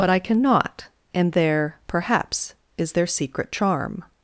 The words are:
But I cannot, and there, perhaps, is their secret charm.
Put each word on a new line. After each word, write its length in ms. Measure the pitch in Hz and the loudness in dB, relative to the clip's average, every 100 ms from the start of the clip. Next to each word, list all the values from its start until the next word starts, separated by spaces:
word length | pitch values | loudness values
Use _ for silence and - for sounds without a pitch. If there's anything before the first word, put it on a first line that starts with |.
But 80 | 185 | 2
I 80 | 185 | 0
cannot, 680 | - 226 262 202 - - - _ _ | 2 2 4 2 0 -8 -20 _ _
and 200 | 180 175 | 0 2
there, 460 | 170 160 151 151 - | 4 2 2 0 -6
perhaps, 680 | - 170 175 240 - - - - _ | -6 -4 0 -2 -2 -8 -8 -16 _
is 180 | - 165 | -6 -2
their 140 | 175 175 | 0 0
secret 460 | - 135 - - | -2 -4 -4 -6
charm. 500 | - 196 156 57 - - _ | -2 0 0 -4 -8 -14 _